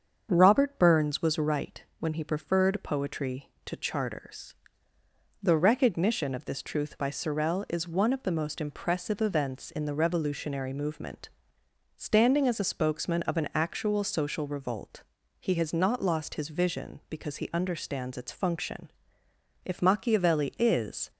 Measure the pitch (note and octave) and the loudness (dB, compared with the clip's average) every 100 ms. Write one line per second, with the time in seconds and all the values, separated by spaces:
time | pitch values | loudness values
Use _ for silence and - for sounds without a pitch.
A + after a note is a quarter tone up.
0 | _ _ - F3 F#3 G#3 C#4 _ F3 D#3+ | _ _ 0 8 8 8 2 _ 6 6
1 | D3+ - E3 D#3 D3+ D3 - - - _ | 2 0 -2 0 0 -2 -4 -12 -20 _
2 | E3 D#3 D3+ D3+ - F#3+ F#3+ F#3+ - C#3+ | -4 -4 -4 -4 2 4 4 0 -4 -2
3 | C#3 - C3+ C3 - _ - D#3 - D3+ | -2 -4 -4 -6 -12 _ -12 -8 -4 -2
4 | B2+ - - - - - _ _ _ _ | -4 -6 -12 -18 -18 -20 _ _ _ _
5 | _ _ _ _ F#3+ D#3+ F3 B3+ B3 E3 | _ _ _ _ 2 4 4 4 2 4
6 | F#3+ - C#3 C3 - C#3 - D3+ D3 - | 0 0 -4 -4 -6 -8 -4 -4 -4 -4
7 | C#3 - D#3+ D3 D#3 F#3 - E3+ E3+ E3 | -6 -4 -4 -2 0 -2 -2 -6 -2 0
8 | A3+ C4 - D#3+ D3+ - D3 - - F3+ | 0 0 -2 -2 -2 -4 -6 -4 -2 -2
9 | - G#3 G#3+ E3+ C#3 C3 - D#3+ D3 C#3+ | -2 -2 0 0 -2 -6 -8 -4 -4 0
10 | E3 E3+ D3 D3 D3 C#3 C3 C#3 D3 - | 0 2 -2 -2 -4 -4 -4 -4 -4 -6
11 | D2 - - _ _ _ _ _ _ _ | -10 -10 -16 _ _ _ _ _ _ _
12 | - G#3+ A#3+ C#4+ C4+ A#3 F#3+ - D#3 D#3 | 2 4 6 4 2 2 -4 0 0 0
13 | - E3+ - D3+ D#3 D#3 E3 - G#3 G#3 | -2 -2 0 -2 -2 -2 -2 -2 0 0
14 | G3+ - D3 - C#3+ C#3+ C3+ A2 - - | 0 -2 -2 -4 -4 -4 -4 -6 -8 -18
15 | _ _ _ _ - E3+ E3 E3 F#3+ B3 | _ _ _ _ -2 0 2 2 2 2
16 | F#3+ D#3+ - - D3+ D#3 F3+ C#3+ - - | 0 -2 -2 -6 -6 0 0 -2 -8 -14
17 | _ D#3 D3+ - - E3+ F#3 E3+ - C3+ | _ -8 -6 -6 -4 -2 -2 -4 -6 -6
18 | B2+ B2+ - - F3+ E3+ - - - _ | -6 -8 -12 -2 -2 -2 -6 -10 -12 _
19 | _ _ _ _ _ _ - - F3+ G3+ | _ _ _ _ _ _ -8 0 2 2
20 | - G#3+ F3 D3+ D3 - A#3 C#3+ G#2+ - | 0 2 2 2 0 0 2 2 -2 -8
21 | - | -12